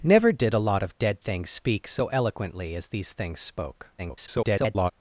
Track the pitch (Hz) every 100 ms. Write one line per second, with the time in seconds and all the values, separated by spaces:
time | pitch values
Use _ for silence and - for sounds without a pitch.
0 | 160 214 233 156 113 110 107 98 95 -
1 | 110 101 - 92 87 - 131 104 - -
2 | 127 131 117 - 98 92 85 85 - 104
3 | 90 - 90 80 - - 76 - - -
4 | 87 - - 123 113 101 110 101 90 _